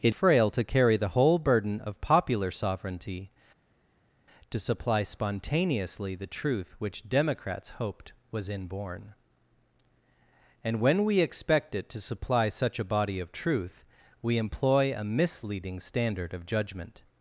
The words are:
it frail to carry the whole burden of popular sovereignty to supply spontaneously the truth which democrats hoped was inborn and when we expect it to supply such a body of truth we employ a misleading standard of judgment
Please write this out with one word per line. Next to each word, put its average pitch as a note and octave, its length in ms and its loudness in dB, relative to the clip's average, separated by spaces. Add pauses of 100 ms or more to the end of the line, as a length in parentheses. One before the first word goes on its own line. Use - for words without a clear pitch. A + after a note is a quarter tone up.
it A#2 140 4
frail B2+ 420 6
to A#2 140 0
carry A#2+ 320 4
the G2 140 0
whole D#3 280 4
burden G#2+ 420 2
of G#2 200 -10
popular A#2 500 2
sovereignty F#2+ 800 -6 (1200)
to A2+ 80 -2
supply A2 440 0
spontaneously G2+ 1120 -2
the F#2+ 100 -8
truth A2 540 -4
which G#2 300 -6
democrats C3 720 -2
hoped - 340 -8 (180)
was G2+ 180 -4
inborn G2 680 -8 (1500)
and A2+ 180 -2
when E3 240 4
we G#3 160 4
expect - 540 0
it F#2+ 160 -4
to A2 100 -8
supply A#2 480 0
such - 300 -2
a G#2+ 60 -4
body G2+ 340 0
of F2 140 -6
truth A2+ 520 -4 (380)
we A#2 140 2
employ C3+ 580 2
a G#2+ 100 -6
misleading G#2 760 -2
standard F#2+ 540 -2
of F2 120 -10
judgment G2 580 -6 (180)